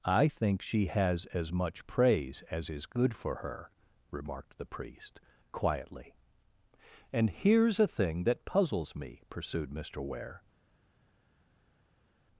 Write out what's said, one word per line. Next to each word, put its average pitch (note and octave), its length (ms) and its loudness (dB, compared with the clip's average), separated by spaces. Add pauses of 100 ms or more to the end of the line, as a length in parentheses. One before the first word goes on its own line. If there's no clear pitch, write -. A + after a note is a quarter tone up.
"I G#2 260 4
think G2+ 340 2
she G#2 240 2
has F2+ 400 2
as E2 240 -4
much F2 340 -2
praise F#2 640 2
as D#2+ 220 -4
is D2 160 -8
good A#2+ 280 0
for C#2 200 -4
her," - 340 -10 (400)
remarked C#2+ 480 -8
the - 80 -8
priest, - 540 -14 (320)
quietly. C#2+ 640 -4 (960)
"And A2+ 160 4
here's A3+ 500 4
a A3 60 6
thing F2 380 0
that A#2+ 220 0
puzzles A2+ 500 0
me," C2 340 -10
pursued - 420 -6
Mister D2+ 300 -6
Ware. C2 400 -8 (2000)